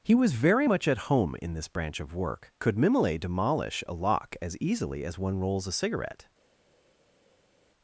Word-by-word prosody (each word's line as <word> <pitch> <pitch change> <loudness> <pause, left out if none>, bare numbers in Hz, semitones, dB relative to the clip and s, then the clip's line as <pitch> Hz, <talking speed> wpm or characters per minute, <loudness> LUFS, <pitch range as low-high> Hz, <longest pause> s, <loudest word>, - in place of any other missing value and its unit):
He 220 - +7
was 245 -3 +5
very 185 - +5
much 190 - +3
at 135 -4 +1
home 130 -8 +3
in 85 -1 -6
this 80 0 -6
branch 80 -5 -5
of 85 - -11
work: 90 -1 -6
could - - +1
Mimile 80 - +4
demolish 90 +2 -1
a - - -6
lock - - -1
as 85 0 -7
easily 160 - -2
as 85 +1 -8
one 95 0 -2
rolls 95 +1 -2
a 95 - -5
cigarette? 200 +3 -3
95 Hz, 175 wpm, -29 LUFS, -, -, He